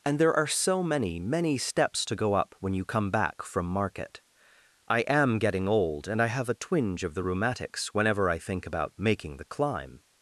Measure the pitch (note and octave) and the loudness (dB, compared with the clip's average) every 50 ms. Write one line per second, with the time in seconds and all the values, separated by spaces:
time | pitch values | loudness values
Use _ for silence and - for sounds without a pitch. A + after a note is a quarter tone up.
0 | _ C#3+ C#3+ D3 D#3+ E3 - - D3+ D3 - - - F#3+ F#3 F#3 F3+ D#3+ D3+ D3 | _ 0 2 4 4 4 4 2 0 0 0 0 2 2 2 2 0 0 0 0
1 | A2+ F2+ E2 E2+ F2 G#2+ D3 E3+ E3+ D#3+ C#3+ A#2+ - - - E3+ C#3+ - - - | 0 -2 -2 -4 -2 -2 0 0 2 2 0 0 -2 -2 2 2 2 2 0 -4
2 | - - A2+ F#2 A2 G#2 G2+ F#2+ - _ - _ - F#2+ F#2+ F#2 F#2 - - A2+ | -4 -4 -2 0 2 2 2 2 0 _ -6 _ -4 -2 -2 -2 -2 -2 -2 0
3 | G#2 G2 F#2+ A2 G2 - - - - - - F#2+ F2 F2 F2+ G2 G2+ F#2+ _ - | 0 2 2 2 0 0 -2 -6 -14 -4 -4 -2 -2 0 0 0 -2 -2 _ -8
4 | - - - - _ _ _ _ _ - - - _ _ _ _ _ - A2+ A#2+ | -10 -10 -12 -20 _ _ _ _ _ -20 -20 -20 _ _ _ _ _ 0 0 0
5 | - - C#3+ D3 C#3+ B2+ A2+ G#2+ A2 G#2+ F2+ F#2 F#2+ G2 A2 A2 F#2 D#2+ D2+ D2 | 2 2 4 4 4 4 4 2 2 2 2 0 2 4 4 4 4 2 -2 -4
6 | D2+ F2 G#2+ A2 A#2 A2+ A2+ C3+ B2 A#2+ A#2 _ - - F#3+ E3 B2 G2+ F2+ E2 | -6 -4 0 0 0 0 0 -2 -2 -2 -4 _ -2 0 0 2 2 0 0 -2
7 | F#2 E2+ D2+ F#2+ F2+ F#2 F2+ F#2 G#2+ B2 B2 - - - - - - - - G2+ | -4 -4 -4 -2 -2 0 0 0 0 -2 -2 -4 -8 -10 -8 -8 -10 -4 -2 2
8 | G#2 A2 G#2 G2+ G2 F2+ E2+ E2 - - F#2+ F2+ - D#2+ D#2+ E2 D2+ - _ - | 2 2 2 2 2 2 0 -2 -2 -4 -4 -4 -4 -4 -4 -4 -4 -4 _ -2
9 | G2 A2 G#2 - - E2 C#2+ C#2 D2+ _ - - C#3+ D3 B2 D#2 C2+ C2 B1+ - | 0 0 0 0 -4 -12 -12 -12 -14 _ -4 -2 -2 -2 -2 -6 -8 -10 -16 -20
10 | _ _ _ _ | _ _ _ _